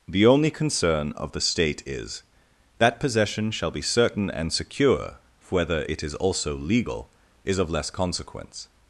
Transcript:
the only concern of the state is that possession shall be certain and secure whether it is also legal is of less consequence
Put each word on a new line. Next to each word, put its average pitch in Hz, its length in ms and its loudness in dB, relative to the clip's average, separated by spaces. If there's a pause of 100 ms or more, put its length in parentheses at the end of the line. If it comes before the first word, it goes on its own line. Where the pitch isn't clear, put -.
the 95 180 4
only 143 260 6
concern 80 640 0
of 76 160 -8
the 76 100 -6
state - 440 0
is 60 380 -10 (540)
that 117 220 4
possession 110 520 0
shall 85 200 -4
be 76 100 -6
certain 104 480 2
and 80 220 -4
secure 87 640 0 (340)
whether 82 380 0
it 76 160 -4
is 73 120 -6
also 85 400 -2
legal 71 540 -2 (340)
is 95 140 0
of 87 120 0
less 78 200 -2
consequence - 800 -6 (220)